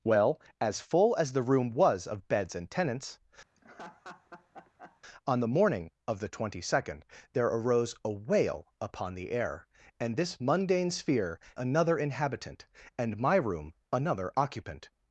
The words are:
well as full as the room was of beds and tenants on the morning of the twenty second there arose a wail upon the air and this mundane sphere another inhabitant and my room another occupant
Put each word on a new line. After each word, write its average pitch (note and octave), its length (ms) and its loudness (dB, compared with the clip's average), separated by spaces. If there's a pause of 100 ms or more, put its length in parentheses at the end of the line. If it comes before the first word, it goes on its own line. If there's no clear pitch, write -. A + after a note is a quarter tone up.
well A2 380 4 (180)
as A2 200 0
full G#3 380 4
as C#3 160 -2
the C3 100 2
room B2 260 4
was A#2 380 2
of G#2 200 -8
beds G2+ 280 0
and F2 160 -6
tenants C3+ 480 -4 (2000)
on B2 140 2
the A#2 120 -2
morning C#3+ 380 2 (160)
of A2 100 -2
the G2+ 100 -6
twenty G2+ 320 -6
second F2 460 -2 (280)
there A#2+ 120 2
arose A#2 480 2 (100)
a A2 60 -2
wail G#2 560 0 (160)
upon F#2+ 320 -8
the F#2 160 -10
air G#2 380 -4 (320)
and A#2 160 -2
this F3 240 -2
mundane F3+ 500 2
sphere A2 500 0 (160)
another D#3 420 2
inhabitant C3+ 680 -4 (320)
and A2+ 200 -2
my C#3+ 180 2
room F2 360 0 (220)
another B2+ 420 -2
occupant A2 540 -4 (200)